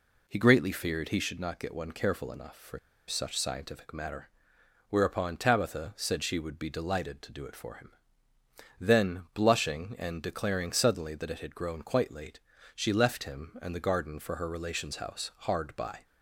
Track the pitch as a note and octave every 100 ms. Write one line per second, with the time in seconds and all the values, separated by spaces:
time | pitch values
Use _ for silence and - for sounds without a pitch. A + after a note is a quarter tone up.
0 | _ _ _ G2+ A#2 B2+ E2 - F2 D#2+
1 | D#2 G2+ - E2+ F2 E2 - D#2+ D#2+ -
2 | G#2 - B1+ B1 - - - - _ _
3 | - - C2 - - C2 - - - D#2
4 | D2+ C#2 - _ _ _ _ _ _ G2+
5 | G2 - F2+ E2 B2 A#2 F2 D#2 E2 -
6 | - E2 - F2 D#2 C#2+ D#2 E2+ E2+ F#2+
7 | D2+ C#2+ - C#2+ C2+ - - - - _
8 | _ _ _ _ _ - - - F#2 A2+
9 | F#2+ F2 F2+ - G#2+ A#2 - D#2 F#2 -
10 | F2 E2 F2 - G#2 F#2+ F2 - B2 F#2
11 | D#2 D2+ D#2+ - D#2 - E2+ E2 - B2+
12 | - D2+ D2+ - _ _ - - A2 G#2
13 | A#2+ - - C#2 E2 - F2+ F2 F#2+ F2+
14 | D#2 D2+ - E2 E2+ E2 E2+ E2 D2+ -
15 | - - - _ - F2 D2+ - - -
16 | _ _